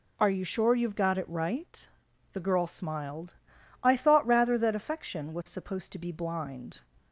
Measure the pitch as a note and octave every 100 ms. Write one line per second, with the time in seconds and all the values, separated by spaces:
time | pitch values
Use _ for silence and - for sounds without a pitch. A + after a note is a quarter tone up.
0 | _ _ G#3 F#3+ F#3 - A#3 B3 A#3 G3+
1 | F#3+ F#3 - E3 E3 B3+ E4+ - - _
2 | _ _ _ F#3+ F3 F3+ F3 - E3 D#3
3 | C#3+ D3+ F3 _ _ - - - B3+ C4
4 | D4+ D4+ A3+ A#3+ A#3+ A#3+ A3+ G#3 - D#4
5 | - E3 D3 D#3+ - F#3 - F#3+ - E3+
6 | E3+ D#3+ E3 E3 C#3+ C3 A#2+ - _ _
7 | _